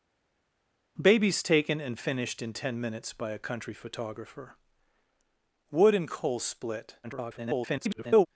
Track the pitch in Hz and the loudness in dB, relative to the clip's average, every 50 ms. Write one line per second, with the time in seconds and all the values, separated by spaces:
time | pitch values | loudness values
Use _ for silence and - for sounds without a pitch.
0 | _ _ _ _ _ _ _ _ _ _ _ _ _ _ _ _ _ _ _ - | _ _ _ _ _ _ _ _ _ _ _ _ _ _ _ _ _ _ _ 6
1 | 143 185 226 233 214 202 - - - - 165 151 147 - 151 156 151 131 117 - | 8 8 8 8 6 2 2 0 4 6 6 6 6 2 -2 -2 -2 -6 -6 -4
2 | - 151 135 127 123 113 - - 123 113 107 - - 135 120 117 120 113 110 110 | -4 -4 -2 -2 -4 -4 -6 -6 -8 -8 -6 -6 -6 -4 -4 -4 -4 -4 -6 -8
3 | - - - - 120 110 107 104 - - 123 113 - - 104 - - 117 - - | -10 -12 -10 -8 -8 -8 -6 -8 -6 -8 -8 -6 -6 -10 -12 -10 -12 -10 -8 -8
4 | 117 107 110 113 110 - - 143 131 127 - _ _ _ _ _ _ _ _ _ | -8 -8 -8 -10 -14 -14 -14 -16 -16 -16 -20 _ _ _ _ _ _ _ _ _
5 | _ _ _ _ _ _ _ _ _ _ _ _ _ _ 139 151 196 214 208 196 | _ _ _ _ _ _ _ _ _ _ _ _ _ _ 2 6 6 6 6 4
6 | 160 131 - - - 147 123 113 - - - _ - 117 110 113 - - - _ | -2 -4 -8 -4 -2 -2 -2 -2 -4 -8 -8 _ -6 -6 -6 -6 -8 -14 -20 _
7 | - 117 131 131 120 117 - - 120 113 139 127 120 - 147 131 - 208 - - | -14 -10 -8 -8 -8 -8 -8 -8 -4 -2 -2 -2 0 -2 -4 -2 -2 -4 -6 -4
8 | - 233 226 220 180 _ _ | 0 4 4 4 4 _ _